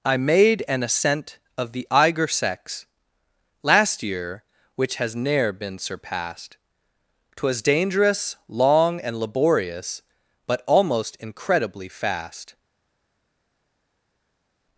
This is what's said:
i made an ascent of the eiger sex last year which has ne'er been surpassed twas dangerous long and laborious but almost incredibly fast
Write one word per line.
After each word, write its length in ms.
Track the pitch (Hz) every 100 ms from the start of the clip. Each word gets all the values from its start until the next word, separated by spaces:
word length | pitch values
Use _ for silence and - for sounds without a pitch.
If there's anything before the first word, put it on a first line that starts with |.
i 140 | 135 131
made 460 | 135 175 214 220 -
an 140 | 131
ascent 560 | 120 - 147 151 - - _ -
of 160 | 120
the 140 | 120 -
eiger 360 | 135 156 160 151
sex 600 | - 107 92 - - - _ _ _ _ _ _ _
last 380 | 143 185 208 -
year 420 | 104 92 87 98 _ _ _
which 200 | - 131
has 180 | - 117
ne'er 380 | 113 131 147 113
been 260 | 95 101 95
surpassed 800 | - 92 - 92 85 82 - - _ _ _ _ _ _ _
twas 260 | - 135 120
dangerous 760 | 143 147 190 185 202 202 - - -
long 540 | 110 131 156 165 175
and 180 | 117 113
laborious 840 | 110 127 160 143 90 87 - - _ _ _ _ -
but 160 | 123
almost 520 | - 165 190 117 107 -
incredibly 720 | 110 - - 175 107 98 92
fast 680 | - 107 90 82 - - _ _ _ _ _ _ _ _ _ _ _ _ _ _ _ _ _ _ _ _ _ _